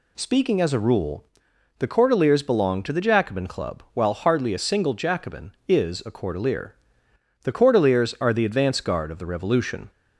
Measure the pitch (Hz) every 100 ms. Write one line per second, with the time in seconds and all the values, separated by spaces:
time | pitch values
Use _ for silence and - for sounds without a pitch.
0 | _ - - 254 269 196 170 131 110 117
1 | 76 73 _ _ _ _ _ _ 131 -
2 | 254 233 151 143 139 117 95 92 95 151
3 | 214 214 - 95 90 - 62 - - -
4 | 107 107 170 165 123 92 - 202 156 107
5 | 160 180 95 69 73 _ - 175 85 90
6 | - - 92 85 127 87 - _ _ _
7 | _ _ _ _ - - 254 226 143 123
8 | 117 - 123 113 110 120 139 - - 87
9 | 78 80 85 87 95 123 107 95 104 _
10 | _